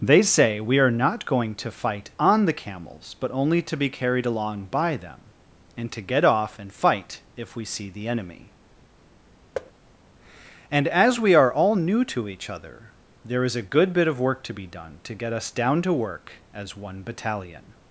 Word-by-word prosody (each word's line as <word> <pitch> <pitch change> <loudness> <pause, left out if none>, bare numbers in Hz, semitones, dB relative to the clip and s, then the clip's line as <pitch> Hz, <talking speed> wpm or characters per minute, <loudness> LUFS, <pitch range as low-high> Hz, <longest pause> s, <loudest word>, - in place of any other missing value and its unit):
They 195 - +7
say 115 - +4
we 125 +6 +2
are 135 -1 +6
not 120 +2 0
going 120 -4 -1
to 115 +3 -7
fight 105 -2 -6
on 215 0 +4
the 160 - +2
camels, 95 - -14
but - - -4
only 150 +6 +1
to 160 0 -6
be 140 0 +1
carried 125 -1 -2
along 105 -4 -4
by 160 - 0
them - - -19 0.4
and 115 0 -8
to 115 - -9
get 130 +8 +1
off 110 0 +2
and 100 -2 -15
fight - - 0 0.2
if 120 - -12
we 115 -2 -8
see 100 0 -7
the 105 +3 -11
enemy, 110 -8 -7 2.2
and 145 -1 +2
as 235 +7 +4
we 200 -6 +5
are 130 -5 +7
all 210 +3 +3
new 200 +7 +1
to 120 - -6
each 95 -2 -10
other - - -15 0.3
there 125 +2 -2
is 125 -1 -2
a 120 - -3
good 155 - +2
bit 175 -2 +3
of 145 -6 -1
work 130 +1 -1
to - - -9
be 100 -2 -12
done 80 -2 -17
to 115 - -11
get 115 +3 -6
us 115 -1 -5
down 135 +8 0
to 185 -1 0
work 110 - -5 0.2
as 100 0 -12
one 95 -1 -13
battalion. 105 -7 -9
120 Hz, 195 wpm, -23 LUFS, 105-145 Hz, 2.2 s, They